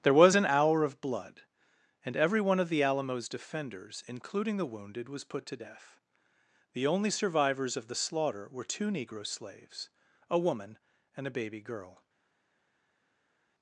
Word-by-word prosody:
There 140 Hz, -, +7 dB
was 180 Hz, +5 st, +11 dB
an 200 Hz, -1 st, +6 dB
hour 155 Hz, +3 st, +5 dB
of 145 Hz, 0 st, -2 dB
blood, 125 Hz, -6 st, -6 dB, 0.6 s
and -, -, -6 dB
every 185 Hz, +9 st, +4 dB
one 195 Hz, -2 st, +3 dB
of 180 Hz, -2 st, +1 dB
the 155 Hz, -3 st, +3 dB
Alamo's 135 Hz, -4 st, 0 dB
defenders, 125 Hz, -, -9 dB
including 205 Hz, -, -4 dB
the 175 Hz, -, -3 dB
wounded, 110 Hz, +4 st, -11 dB
was 140 Hz, -2 st, -9 dB
put -, -, -8 dB
to -, -, -8 dB
death. -, -, -18 dB, 0.7 s
The 125 Hz, +3 st, -2 dB
only 195 Hz, +8 st, +2 dB
survivors 140 Hz, -, +1 dB
of 110 Hz, -, -7 dB
the 120 Hz, -, -8 dB
slaughter 140 Hz, -11 st, -1 dB
were 125 Hz, -2 st, -9 dB
two 210 Hz, -, -3 dB
negro 115 Hz, -, -6 dB
slaves, -, -, -9 dB, 0.4 s
a 170 Hz, -, +3 dB
woman, 115 Hz, -, -2 dB, 0.4 s
and 135 Hz, -1 st, -9 dB
a 135 Hz, -, -5 dB
baby 110 Hz, -3 st, -6 dB
girl. 100 Hz, -5 st, -12 dB
140 Hz, 160 wpm, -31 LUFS, 115-170 Hz, 0.7 s, was